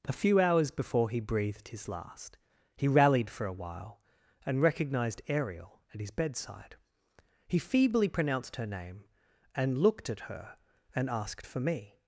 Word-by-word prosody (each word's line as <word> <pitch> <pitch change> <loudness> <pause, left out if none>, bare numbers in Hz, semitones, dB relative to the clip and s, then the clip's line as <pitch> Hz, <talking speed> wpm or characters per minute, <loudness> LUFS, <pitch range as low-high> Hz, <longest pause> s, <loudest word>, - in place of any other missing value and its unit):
A 135 - -3
few 200 +6 +4
hours 170 -6 +5
before 120 -4 0
he 120 - -1
breathed 105 -1 -3
his 110 -4 -11
last - - -10 0.4
he 140 - 0
rallied 140 -5 +6
for 105 - -6
a 95 - -5
while, 95 +4 -11 0.4
and 135 -1 -1
recognized 140 -8 +1
Ariel 105 - -4
at 105 - -12
his 105 -1 -7
bedside. 140 +4 -6 0.7
He 175 - +2
feebly 245 -2 +4
pronounced 145 -7 -2
her 115 - -5
name, 95 -1 -10 0.5
and 130 -1 0
looked 210 -1 +3
at 110 -4 -5
her, - - -12 0.4
and 130 +1 0
asked 110 -5 -5
for - - -7
me. 125 -9 -3
125 Hz, 160 wpm, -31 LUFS, 105-150 Hz, 0.7 s, rallied